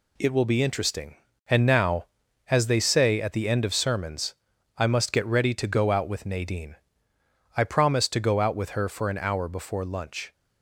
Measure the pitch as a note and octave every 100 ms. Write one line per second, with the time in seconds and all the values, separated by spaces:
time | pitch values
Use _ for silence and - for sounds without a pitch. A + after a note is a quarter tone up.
0 | _ _ C#3 C3 A#2+ A#2+ C3+ - G#2 -
1 | D2 - _ _ - A#2+ A#2+ B2+ F#2 F2
2 | - _ _ _ - B2+ A2+ A#2 - D#3
3 | B2 G#2+ G#2+ A2 G#2+ A#2+ A2 - C3 A2+
4 | E2 D2+ - _ _ _ _ - A#2 A#2+
5 | - A#2+ A2 A#2+ B2 A#2 G#2+ G#2+ G#2+ G2
6 | F2 G2+ G2 F#2 F2+ F2+ D2+ D#2 _ _
7 | _ _ _ _ _ - A#2 - D3+ C3+
8 | - - A2 G#2 G#2+ G2+ F#2+ - G2+ -
9 | G#2 G2 G2 G2 F2 F#2 - G2+ F#2 F#2
10 | D#2+ - - _ _ _